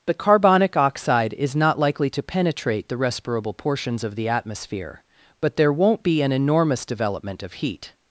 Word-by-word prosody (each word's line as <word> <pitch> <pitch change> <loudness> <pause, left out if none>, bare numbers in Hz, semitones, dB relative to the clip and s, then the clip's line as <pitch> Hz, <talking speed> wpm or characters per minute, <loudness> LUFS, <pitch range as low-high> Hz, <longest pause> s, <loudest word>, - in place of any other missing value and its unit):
The 170 - +2
carbonic 195 -3 +5
oxide 120 -6 +1
is 140 +4 -4
not 155 +1 +3
likely 145 -1 0
to 140 - -5
penetrate 150 - -2
the 125 - -5
respirable 120 -4 -3
portions 125 -5 -4
of 105 -2 -6
the 115 0 -4
atmosphere, 110 -3 -6 0.4
but 155 -2 -2
there 150 -2 +5
won't 195 +9 +2
be 160 -5 +1
an 135 - +1
enormous 140 0 +1
development 100 -5 -5
of - - -12
heat. - - -7
140 Hz, 170 wpm, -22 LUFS, 115-155 Hz, 0.4 s, carbonic